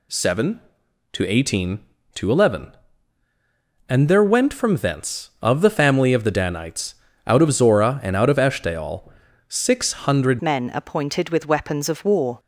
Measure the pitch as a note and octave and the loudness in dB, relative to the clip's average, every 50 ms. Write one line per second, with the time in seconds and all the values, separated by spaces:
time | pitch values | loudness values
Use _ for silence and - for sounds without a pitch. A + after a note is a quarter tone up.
0 | _ _ - - - F#2+ F2+ G2+ A#2 F3+ A3+ - _ _ _ _ _ _ _ _ | _ _ -8 -2 -2 -2 0 0 -2 -4 -4 -8 _ _ _ _ _ _ _ _
1 | _ _ - - F2+ F2+ G2+ B2 C#3 - A2+ G2 F#2 F2+ F#2+ G#2+ _ _ _ _ | _ _ -6 -6 -4 0 0 0 0 0 -2 -2 -2 -4 -6 -8 _ _ _ _
2 | _ _ _ - - F#2 B2 F3 G#3 F3+ G#2+ D2 - - - _ _ _ _ _ | _ _ _ -6 -2 0 2 2 2 2 0 -4 -12 -16 -20 _ _ _ _ _
3 | _ _ _ _ _ _ _ _ _ _ _ _ _ _ _ _ _ - B2+ B2+ | _ _ _ _ _ _ _ _ _ _ _ _ _ _ _ _ _ -2 2 2
4 | C#3+ D3 F#3 G3+ G#3 G3 A3 A#3+ C4+ C#4+ - - - A3+ F#3+ C3 - F2+ D2+ D2+ | 4 4 4 4 4 4 4 2 2 0 -2 -2 -2 -2 0 0 -2 -4 -4 -6
5 | - - - - - _ _ _ - A2 B2+ D3+ F#3+ G#3+ - - D3 C#3+ C3+ C3+ | -10 -12 -12 -12 -14 _ _ _ 0 0 2 4 2 2 4 4 2 4 4 4
6 | C3 B2+ B2+ B2 A2 A2 F#2 G2+ F#2 F2+ F2 E2 E2 E2 - - - - - _ | 2 2 2 2 0 0 0 0 -2 -2 -4 -8 -10 -10 -10 -10 -12 -12 -14 _
7 | _ _ _ _ _ - - - E3 D3+ C3 - B2 A#2 G#2+ G#2 G#2 A#2+ C3+ C#3 | _ _ _ _ _ 2 4 4 4 2 4 4 4 6 6 6 4 2 0 -2
8 | A2 F#2+ F#2 G2 A#2 C3+ C#3+ C#3 C3 C3+ - - - F2 E2 D#2+ D2+ D2 E2 F#2 | -4 -4 0 2 2 2 2 2 2 0 0 -2 -6 -6 -6 -6 -8 -8 -10 -10
9 | - - - _ _ _ _ _ _ _ - - - - B3+ B3 - - - - | -12 -20 -20 _ _ _ _ _ _ _ -8 -4 0 0 0 0 -2 -8 -8 -6
10 | - - C#3 C#3 B2+ C3 C3 A#2+ E3+ D#3+ D3 C3 B2 A#2+ - C#3+ - - - E3 | -2 0 0 2 2 2 0 0 0 -2 -2 -2 -4 -6 -8 -8 -10 -6 -6 -6
11 | C#3+ C#3+ - - E3+ D#3+ E3 D#3+ - D3 D#3 C#3+ - - D#3 D3 C#3+ - D#3+ - | -4 -4 -4 -4 -4 -2 -2 -4 0 0 -2 -2 -2 -4 -6 -4 -4 -4 -6 -4
12 | - G3+ G#3 F3+ C3+ B2 A#2+ - _ | 0 0 0 0 0 -4 -6 -8 _